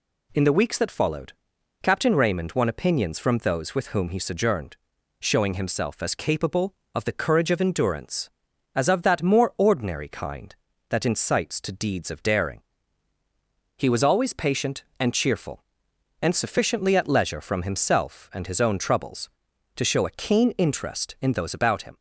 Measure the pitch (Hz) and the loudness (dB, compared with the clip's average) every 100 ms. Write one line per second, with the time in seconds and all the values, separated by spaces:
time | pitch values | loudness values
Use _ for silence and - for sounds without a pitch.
0 | _ _ _ 151 143 151 233 - 151 - | _ _ _ 2 4 4 2 0 -4 0
1 | 92 73 65 - _ _ _ _ - 196 | -2 -2 -12 -20 _ _ _ _ 0 2
2 | 262 170 117 90 82 127 117 - - 147 | 4 4 4 2 -2 0 0 0 0 2
3 | 90 76 131 120 104 85 80 135 - 107 | 0 0 0 2 0 -2 -2 -6 -2 -2
4 | 87 92 - 87 117 92 67 - _ _ | -2 -4 -6 -2 0 0 -4 -18 _ _
5 | _ _ - 123 101 92 92 - 80 - | _ _ 0 2 2 -2 -4 -4 -6 -4
6 | 87 - - 156 143 175 190 _ _ - | -6 -4 -2 -2 0 0 -2 _ _ -6
7 | 110 - - 160 170 170 185 170 110 76 | -6 -4 0 2 2 0 0 2 0 -2
8 | 60 - - _ _ _ _ 131 135 185 | -8 -12 -12 _ _ _ _ -2 0 2
9 | 190 175 175 214 240 - 202 170 104 76 | 2 2 4 4 4 4 2 2 -2 -6
10 | 73 - 76 69 - - _ _ _ 113 | -8 -8 -8 -8 -14 -20 _ _ _ -2
11 | 123 107 - 127 80 - - 95 110 92 | 0 0 0 -2 -2 -10 -10 -6 -4 -4
12 | - 76 107 107 78 55 _ _ _ _ | -6 -4 0 2 0 -6 _ _ _ _
13 | _ _ _ _ _ _ _ _ 131 120 | _ _ _ _ _ _ _ _ 2 4
14 | 139 196 262 - 143 135 135 139 _ _ | 4 2 0 -2 -2 -2 -4 -8 _ _
15 | 127 - 139 110 - - _ _ _ _ | -2 0 0 -2 -6 -14 _ _ _ _
16 | _ _ 156 180 - - 220 220 190 185 | _ _ -2 -2 -2 -2 0 0 2 2
17 | - 131 92 78 - 95 90 98 - 147 | 2 0 0 -6 -4 -4 -2 -4 2 0
18 | 69 - - 101 90 92 117 98 - 123 | 0 -10 -12 -10 -6 0 2 0 0 -2
19 | 123 - - _ _ _ _ - 123 131 | -2 -14 -16 _ _ _ _ -4 -2 0
20 | 87 - - 214 240 - 165 - - - | -2 -4 2 4 4 2 0 0 -6 -8
21 | - - 131 110 82 - 117 98 - - | -10 -4 -2 -2 -4 0 0 0 -6 -18